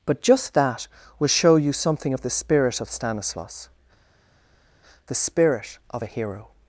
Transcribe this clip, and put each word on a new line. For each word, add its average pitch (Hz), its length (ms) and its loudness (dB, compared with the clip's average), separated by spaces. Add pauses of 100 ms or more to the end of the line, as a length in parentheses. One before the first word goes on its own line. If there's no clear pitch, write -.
But 143 160 -2
just - 340 4
that 135 320 0 (320)
will 147 80 0
show 165 280 6
you 147 180 2
something 156 400 -2
of 131 100 -4
the 123 80 -6
spirit 135 500 0
of 110 100 -8
Stanislaus, - 800 -8 (1400)
the 131 60 -8
spirit 147 640 0 (120)
of 117 140 -8
a 113 60 -8
hero. 104 420 -8 (200)